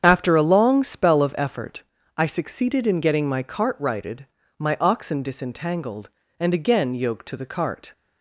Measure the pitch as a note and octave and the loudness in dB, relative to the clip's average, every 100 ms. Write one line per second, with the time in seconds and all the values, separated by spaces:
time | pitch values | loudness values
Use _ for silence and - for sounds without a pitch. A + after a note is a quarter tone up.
0 | F3 F3+ - D#3+ D#3 F#3+ A#3 C4+ C4 - | 6 4 4 4 6 6 6 2 0 2
1 | F3+ D3+ C#3+ - C#3+ - A2+ - _ _ | 4 4 2 -2 -6 -6 -12 -14 _ _
2 | _ - D#3 - D3+ - B3 C4+ A3+ F3 | _ -4 -2 -2 -6 -4 -2 0 0 0
3 | D#3 D3+ C#3+ C3 C3 - A#3 B3 C#3+ G#2+ | 0 0 0 -4 -6 -4 -2 -2 -4 -4
4 | F2+ B2 C#3 _ _ _ D3+ D3+ F3 A3+ | -8 -12 -16 _ _ _ -4 2 2 0
5 | - D3 C3+ B2+ B2+ A#2 E3+ F3 C3+ G#2 | -2 -4 -4 -8 -10 -8 -6 -6 -8 -12
6 | G2+ _ _ _ F3 E3+ D3+ A#3 C3 B2+ | -14 _ _ _ -2 0 2 2 0 -2
7 | B2 A2 - - C3 - D3 E2+ - _ | -2 -4 -10 -10 -8 -4 -4 -4 -14 _
8 | _ _ | _ _